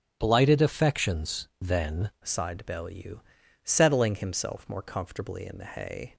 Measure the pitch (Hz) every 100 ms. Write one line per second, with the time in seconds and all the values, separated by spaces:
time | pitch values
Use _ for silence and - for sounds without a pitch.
0 | _ _ 110 117 135 147 156 - 156 -
1 | - 82 76 - - _ 90 90 78 80
2 | 104 _ - - 87 90 - 85 87 92
3 | 92 95 _ _ _ _ - - 160 135
4 | 113 101 95 - - - - 98 - 101
5 | 95 - 101 92 95 92 92 - 50 50
6 | 131